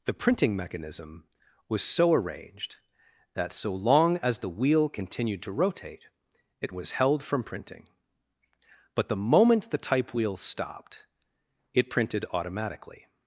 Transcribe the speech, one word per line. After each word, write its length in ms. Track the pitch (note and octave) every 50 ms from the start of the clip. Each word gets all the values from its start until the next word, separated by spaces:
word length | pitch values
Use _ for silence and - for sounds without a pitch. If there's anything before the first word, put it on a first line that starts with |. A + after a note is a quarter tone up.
| _
The 80 | - G#2+
printing 400 | - - A#3+ B3+ - D#3+ A2+ G2+
mechanism 680 | F#2+ F2+ - - E2 D#2+ D#2 D#2 - D#2 D#2 D#2+ E2 - _ _ _ _ _ _ _ _ _
was 140 | A2+ G2+
so 320 | - - - - E3+ E3+
arranged 640 | E3 B2+ F#2+ F2 D2+ C#2+ E2 E2 F#2 F#2+ - - - _ _ _ _ _ _ _ _ _ _ _ _
that 180 | F#2+ F2 F2
so 220 | - - - G#2 F#2+
long 420 | F#2+ F#2+ A#2 C3+ D3+ D#3+ E3+ F3 F3
as 200 | - B2 A#2 -
the 100 | - F#2+
wheel 400 | E2 F#2+ B2 C#3+ D#3 D#3 D3+ D3
continued 540 | - - G2 F#2 - - A#2+ A2+ G2+ F2+
to 80 | - F#2+
rotate 560 | G2 A#2+ F3 G3+ - - - D#2 D#2 - _ - _ _ _ _ _ _ _ _ _ _
it 120 | - -
was 220 | F#2 F#2 E2+ -
held 320 | - - C3 C3+ D3+ D3 -
from 200 | - - C3 A#2
printing, 440 | - - G2+ - - - - - _ _ _ _ _ _ _ _ _ _ _ _ _ _ _ _ _ - _ _ _ _
but 140 | - G#2+ -
the 80 | G#2+
moment 520 | G2 G2+ A2+ C#3+ F3+ A3+ A#3+ A#3 A3 - -
the 80 | -
type 380 | - - - C3+ C3 B2 - -
wheel 200 | A#2+ A2 G#2 G2
stopped 720 | F2+ - - - - E2+ D2 D#2 - - - - - - _ _ _ _ _ _ _ _ _ _ _ _ _ _
it 160 | B2+ B2+ -
printed 340 | - B2 A#2 A2 - G#2 G#2 -
automatically. 760 | - F2 E2+ F2 F2+ G#2 A2 G#2 D2+ - - - - - _ _ _ _ _